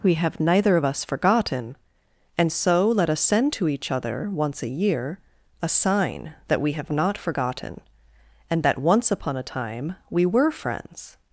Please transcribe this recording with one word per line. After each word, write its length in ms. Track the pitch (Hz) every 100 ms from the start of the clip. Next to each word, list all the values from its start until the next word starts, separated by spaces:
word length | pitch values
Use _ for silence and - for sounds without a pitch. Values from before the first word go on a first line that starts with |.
We 120 | 190
have 240 | 160 170 -
neither 380 | 160 185 208 170
of 80 |
us 200 | 139 -
forgotten; 720 | - 135 180 233 - 127 117 - _ _ _ _ _ -
and 140 | 165
so 380 | - 185 175 208
let 200 | 226 165
us 120 | 156
send 340 | - 208 277
to 140 | - 165
each 240 | 139 -
other, 380 | 131 120 113 202
once 340 | 180 151 -
a 40 | 117
year, 500 | 135 202 135 131 185 _ _ _ _
a 80 | 165
sign 640 | - 185 202 147 71 156 - -
that 140 | 143
we 100 | 147
have 160 | 151 -
not 280 | 151 180 202
forgotten, 640 | - 143 127 - - - - _ _ _ - _ _
and 140 | 165
that 160 | 143 -
once 320 | 143 220 -
upon 260 | 202 - 131
a 60 |
time 520 | 127 131 113 113 151 185 _
we 160 | 175
were 260 | 180 226 311
friends. 680 | 311 - 113 - - - - _